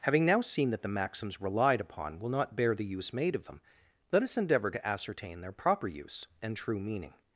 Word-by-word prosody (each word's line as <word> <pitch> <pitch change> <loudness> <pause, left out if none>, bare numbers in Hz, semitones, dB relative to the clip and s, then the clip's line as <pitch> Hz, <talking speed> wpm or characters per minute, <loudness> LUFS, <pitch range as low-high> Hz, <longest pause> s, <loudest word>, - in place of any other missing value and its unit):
Having 150 +4 +6
now 200 +7 +7
seen 150 - +2
that 110 - -3
the - - -5
maxims 100 +1 -2
relied 115 +7 +4
upon 80 -6 -8
will 120 +5 -5
not 140 +2 0
bear 120 -2 +4
the 110 -1 -4
use 95 0 -5
made 155 +9 +1
of - - -4
them, - - -17 0.5
let - - +6
us 265 - -1
endeavor 200 -9 +3
to - - -5
ascertain 85 0 -4
their 95 +1 -10
proper 190 - +2
use 75 -6 -8 0.2
and 110 0 -5
true 110 -1 -3
meaning. 100 -8 -6
110 Hz, 220 wpm, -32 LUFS, 95-140 Hz, 0.5 s, now